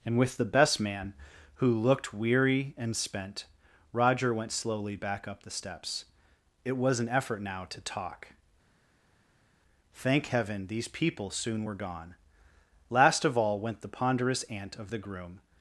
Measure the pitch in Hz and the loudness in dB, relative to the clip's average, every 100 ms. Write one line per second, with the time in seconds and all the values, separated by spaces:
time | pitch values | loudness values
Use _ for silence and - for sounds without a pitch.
0 | 113 117 127 - 110 127 - - 104 101 | 0 2 2 2 2 6 6 4 -2 -2
1 | 95 - - - - - 131 113 117 135 | -8 -12 -20 -20 -20 0 2 4 4 4
2 | - 104 113 127 131 131 139 - 117 107 | 0 -4 2 4 4 2 -2 -6 -4 -4
3 | - 104 95 - - _ _ _ _ 117 | -4 -6 -8 -12 -16 _ _ _ _ 2
4 | 123 123 123 113 113 - 117 107 104 101 | 4 4 0 0 -4 -4 -4 -4 -4 -6
5 | 104 101 - 101 92 - 98 87 - - | -6 -6 -8 -12 -10 -10 -8 -10 -8 -10
6 | - _ _ _ _ _ 123 131 131 123 | -12 _ _ _ _ _ -4 0 2 2
7 | 117 127 - 107 101 95 92 - - - | 2 0 0 -6 -6 -8 -10 -12 -8 -8
8 | 90 - - - _ _ _ _ _ _ | -8 -12 -20 -20 _ _ _ _ _ _
9 | _ _ _ _ _ _ _ _ _ - | _ _ _ _ _ _ _ _ _ -4
10 | 127 143 - 123 104 101 95 110 - - | 2 2 2 0 0 -4 -4 -6 -6 -2
11 | 160 - 98 - 120 110 107 101 98 85 | -2 -2 -8 -6 -4 -4 -4 -6 -8 -8
12 | 82 90 _ _ - _ _ _ _ 120 | -12 -20 _ _ -20 _ _ _ _ 8
13 | 147 - 160 120 107 104 113 107 101 - | 8 8 2 2 2 0 -4 -6 -12 0
14 | 127 127 123 127 - 107 101 - 101 113 | 2 2 2 0 -4 -10 -10 -12 -8 -8
15 | 98 92 87 90 _ _ | -8 -10 -10 -14 _ _